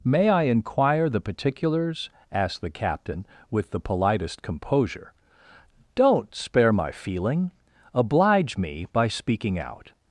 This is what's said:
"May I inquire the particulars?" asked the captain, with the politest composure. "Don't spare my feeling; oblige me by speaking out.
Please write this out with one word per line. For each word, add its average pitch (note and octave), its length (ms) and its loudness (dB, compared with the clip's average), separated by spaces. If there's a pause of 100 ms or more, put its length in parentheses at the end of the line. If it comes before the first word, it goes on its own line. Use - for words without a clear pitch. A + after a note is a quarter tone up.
"May D#3+ 260 4
I F3+ 140 4
inquire C#3+ 680 2
the A2 120 -2
particulars?" D#3+ 880 -4 (220)
asked G2 300 -2
the F2+ 80 -6
captain, E2+ 560 -6 (240)
with G#2+ 220 -2
the G2 80 -4
politest F#2+ 640 -2
composure. - 720 -4 (840)
"Don't B3 380 2
spare A#2 400 2
my E2 180 0
feeling; A#2 600 -4 (420)
oblige D#3 640 2
me E2 360 -6
by A#2 140 2
speaking A2 520 -2
out. C2 320 -12 (180)